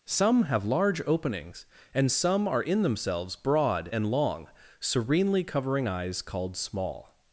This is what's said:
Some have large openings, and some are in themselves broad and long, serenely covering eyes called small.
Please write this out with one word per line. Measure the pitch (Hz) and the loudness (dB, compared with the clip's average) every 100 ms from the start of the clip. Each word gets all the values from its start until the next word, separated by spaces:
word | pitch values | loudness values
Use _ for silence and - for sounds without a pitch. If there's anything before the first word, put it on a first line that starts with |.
Some | - - 202 247 | -4 2 4 4
have | 160 117 | 4 0
large | 101 139 202 165 | 2 2 2 0
openings, | - 160 147 98 80 - - - - | 0 0 0 -6 -8 -16 -20 -20 -4
and | 131 135 | 0 2
some | - 175 196 208 | 2 2 2 2
are | 120 | 0
in | - 202 | 0 2
themselves | 180 104 - 87 92 | 2 0 -2 -2 -4
broad | - 135 151 139 87 85 | -4 0 2 2 0 -2
and | 113 107 | -2 0
long, | 127 135 80 76 - - - | 0 0 -2 -10 -20 -20 -10
serenely | - 131 113 160 196 196 | -2 -2 2 2 4 0
covering | 175 143 131 139 120 | 0 -2 0 0 0
eyes | 90 90 92 | -2 -4 -6
called | - 95 92 | -6 -6 -4
small. | 92 - 98 90 - - _ _ | -6 -6 -4 -4 -6 -16 _ _